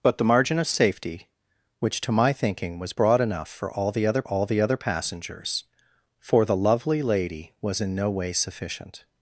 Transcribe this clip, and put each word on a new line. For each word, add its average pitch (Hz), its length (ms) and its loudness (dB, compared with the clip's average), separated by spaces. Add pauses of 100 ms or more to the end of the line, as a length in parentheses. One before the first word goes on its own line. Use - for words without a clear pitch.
But 123 140 4
the 117 80 0
margin 127 320 4
of 165 80 0
safety, 92 600 0 (520)
which - 220 -2
to - 100 -4
my 117 220 4
thinking 92 460 -4
was 90 120 -8
broad 117 320 2
enough 92 280 -2
for - 220 -8
all 101 200 -2
the 107 160 0
other 120 180 0
all 98 200 -2
the 107 160 0
other 120 160 2
passengers, - 880 -6 (540)
for 113 260 4
the 98 120 2
lovely 120 440 2
lady 90 520 -2 (100)
was 101 180 -2
in 95 140 -2
no 101 160 0
way 90 220 -4
sufficient. - 720 -8 (160)